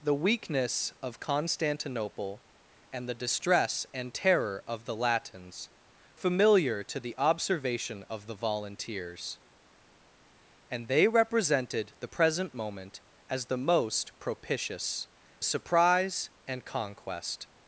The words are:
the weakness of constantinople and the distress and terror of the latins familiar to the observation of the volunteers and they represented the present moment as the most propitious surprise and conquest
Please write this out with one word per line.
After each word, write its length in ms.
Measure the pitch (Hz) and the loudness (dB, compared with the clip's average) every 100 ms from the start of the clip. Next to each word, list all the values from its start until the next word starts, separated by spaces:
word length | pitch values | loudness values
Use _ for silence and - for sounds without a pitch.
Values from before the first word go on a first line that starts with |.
the 120 | 151 | 2
weakness 760 | 143 175 226 - 143 123 - - - | 2 2 2 0 -2 0 -2 -4 -6
of 160 | 127 - | -10 -8
constantinople 1200 | - 143 165 - 156 147 143 123 104 - 98 104 _ _ _ - _ | -2 0 0 -2 -2 -2 -4 -4 -4 -4 -6 -8 _ _ _ -20 _
and 160 | 127 123 | -8 -6
the 60 | |
distress 720 | 117 120 - 180 175 123 - - | -4 -4 -2 4 4 4 -2 -6
and 220 | 131 123 | -8 -8
terror 480 | - 190 170 110 98 | 0 4 4 2 -4
of 200 | - 117 | -6 -8
the 100 | 113 | -6
latins 760 | 110 120 117 - 95 90 - - _ _ _ - | -2 2 0 -2 -14 -14 -14 -16 _ _ _ -20
familiar 720 | - 185 180 214 208 139 107 | -4 -2 4 6 6 4 -2
to 160 | 101 135 | -6 -6
the 180 | 120 123 | -6 0
observation 880 | 143 170 - 170 127 120 - 104 95 | 2 2 0 0 0 -2 -4 -10 -8
of 200 | 107 104 | -10 -8
the 80 | 101 | -2
volunteers 1040 | 110 107 104 101 - 101 87 87 - - _ _ _ _ _ _ _ _ _ _ _ _ _ | -2 -2 -6 -10 -8 -6 -8 -10 -12 -12 _ _ _ _ _ _ _ _ _ _ _ _ _
and 160 | 123 117 | -8 2
they 220 | 139 202 | 4 6
represented 840 | 226 226 233 165 139 127 120 104 - | 6 4 2 2 2 2 -4 -4 -8
the 80 | |
present 480 | 113 - 160 160 185 | -12 2 2 2 -4
moment 480 | 123 107 101 95 - _ _ _ | -4 -6 -6 -12 -16 _ _ _
as 160 | 131 123 | -6 -2
the 100 | 127 | -2
most 600 | 143 170 113 - - - | 4 4 2 -2 -6 -6
propitious 920 | - 110 - 135 - 92 - - - _ - _ | -6 -6 -4 -4 -2 -6 -6 -6 -10 _ -20 _
surprise 880 | - 143 - 170 175 180 190 - - _ - | -2 -2 2 4 6 4 2 -4 -10 _ -8
and 180 | 127 - | -8 -4
conquest 800 | 131 104 101 - 87 - - - _ | -4 -4 -8 -8 -8 -8 -10 -12 _